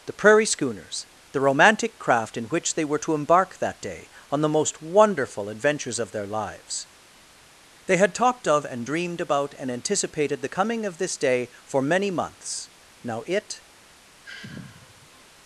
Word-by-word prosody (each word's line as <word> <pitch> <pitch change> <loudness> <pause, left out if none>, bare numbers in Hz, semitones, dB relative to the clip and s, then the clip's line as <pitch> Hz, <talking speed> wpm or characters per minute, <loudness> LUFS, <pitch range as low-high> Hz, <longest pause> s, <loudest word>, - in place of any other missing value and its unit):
The - - -8
Prairie 215 +2 +7
Schooners! 120 - -3 0.3
The 140 - -2
romantic 205 +12 +5
craft 110 -1 +1
in 120 -2 -6
which 170 +7 -1
they 165 - -2
were 150 0 -2
to 160 - -2
embark 170 +5 +3
that - - -5
day - - -11 0.2
on 140 +1 0
the 155 - +2
most 155 0 0
wonderful 185 - +3
adventures 120 +3 -2
of 110 -5 -5
their 105 -2 -6
lives! 105 +1 -7 1.0
They 185 0 +4
had 205 +3 +4
talked 250 -1 +1
of 150 -2 +3
and 125 -4 -9
dreamed 170 +5 -4
about 145 -4 -1
and 130 - -7
anticipated 150 +1 -2
the - - -5
coming 220 +4 -2
of 190 -5 -6
this 185 -2 -2
day 125 -1 0
for 135 -1 -1
many 180 +8 +1
months. 175 - -6 0.3
Now 115 -1 -7
it 205 +4 -4
155 Hz, 160 wpm, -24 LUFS, 130-190 Hz, 1.0 s, Prairie